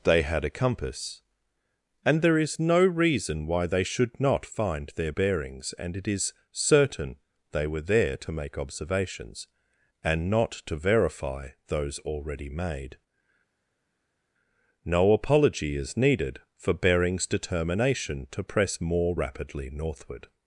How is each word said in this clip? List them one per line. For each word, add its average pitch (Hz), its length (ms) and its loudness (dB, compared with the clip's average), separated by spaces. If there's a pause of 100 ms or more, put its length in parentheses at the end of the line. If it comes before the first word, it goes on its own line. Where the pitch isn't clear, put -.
They 82 200 6
had 76 200 0
a 76 60 -2
compass - 720 -4 (800)
and 151 200 4
there 160 160 6
is 156 200 -2
no 170 240 4
reason 165 640 2
why 87 220 2
they 92 160 2
should - 360 -2
not 131 240 2
find 80 520 -4
their 80 160 -2
bearings, 76 680 -2
and 87 200 -6
it 95 100 -6
is 98 240 -2 (180)
certain 131 680 2 (340)
they 76 160 -2
were 78 140 -4
there 87 340 2
to - 160 -10
make 76 260 -6
observations 76 920 -6 (520)
and 82 300 0
not 110 200 2
to - 260 -8
verify 73 720 0 (180)
those 73 320 -4
already 73 500 -8
made. 71 460 -6 (1900)
No 90 280 4
apology 107 640 2
is 67 200 -6
needed 110 440 0 (160)
for - 180 -2
Bering's 90 540 2
determination 87 1040 -2
to 101 100 -6
press - 380 -2
more 85 340 0
rapidly 73 560 -6
northward. 71 600 -8 (180)